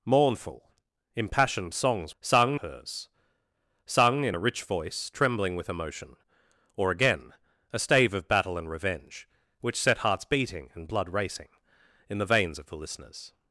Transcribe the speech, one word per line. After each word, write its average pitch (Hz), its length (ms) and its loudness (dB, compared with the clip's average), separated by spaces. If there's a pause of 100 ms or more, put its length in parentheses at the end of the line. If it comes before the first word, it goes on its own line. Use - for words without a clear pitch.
Mournful, 123 680 2 (440)
impassioned 104 600 0
songs 104 440 0
sung 131 400 2
hers, - 540 -10 (760)
sung 131 400 4
in 104 120 0
a 87 60 -2
rich 113 240 -2
voice, 82 460 -6
trembling 104 460 0
with 85 140 -6
emotion, 85 480 -8 (580)
or 95 160 2
again 87 420 2 (380)
a 113 80 -4
stave 127 340 4
of 95 140 -4
battle 92 300 2
and 80 120 -6
revenge, 82 600 -6 (320)
which 120 180 -4
set 120 200 2
hearts 98 260 0
beating 104 500 -4
and 82 140 -12
blood 98 200 -2
racing 92 380 -4 (600)
in 101 100 -4
the 104 60 0
veins 92 340 2
of 76 80 -16
the - 80 -12
listeners. - 560 -14 (200)